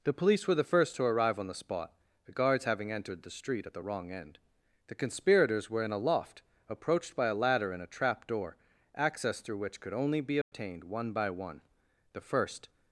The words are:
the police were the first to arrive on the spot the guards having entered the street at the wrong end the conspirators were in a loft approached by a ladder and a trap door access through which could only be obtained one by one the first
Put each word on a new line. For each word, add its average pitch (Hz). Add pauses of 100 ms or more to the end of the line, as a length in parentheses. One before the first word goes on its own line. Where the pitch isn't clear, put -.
the 143
police 196
were 185
the -
first 170
to 135
arrive 113
on 101
the 92
spot 87 (320)
the -
guards 131
having 107
entered 101
the 90
street -
at -
the 90
wrong 92
end 80 (500)
the -
conspirators 123
were 113
in 107
a 104
loft 139 (260)
approached 165
by 127
a 107
ladder 113
and 90
a 87
trap -
door 98 (360)
access 139
through 107
which 101
could 95
only 143
be 143
obtained 95
one 110
by 104
one 90 (520)
the 101
first - (220)